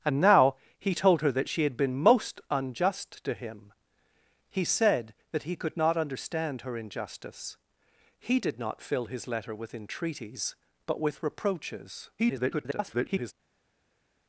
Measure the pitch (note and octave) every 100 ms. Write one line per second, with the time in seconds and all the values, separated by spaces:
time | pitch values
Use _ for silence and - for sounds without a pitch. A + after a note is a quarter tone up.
0 | D3+ C#3 F#3 F#3 C3+ - _ _ G3 F#3
1 | G3 E3+ D3 B2 D3 - D3 B2 C#3 C3
2 | F3 B3+ - - _ C#3 C3 A#2+ F3+ -
3 | - - - A2+ A#2+ A2 G2+ _ _ _
4 | _ _ _ _ _ F#3+ F3 - A3 C#3
5 | A2 - _ D#3 D3+ F3+ D#3+ - D#3+ E3
6 | D3+ C3 - E3 D#3+ C3 C3 A#2 A2 A#2+
7 | G2+ - A#2 - - - _ _ _ _
8 | _ _ - B3+ F3 A#2 A2+ - - C3+
9 | A2 A#2+ B2+ A2+ G#2+ G#2+ A2 A2+ G#2 -
10 | E3 D3+ A2 A#2+ - - _ _ - -
11 | D3+ - D3+ - G3+ F3+ - A2 G#2+ -
12 | - _ A3+ B2+ B2 D#3 B2 - G3+ A#2+
13 | - F#3+ A#2+ - _ _ _ _ _ _
14 | _ _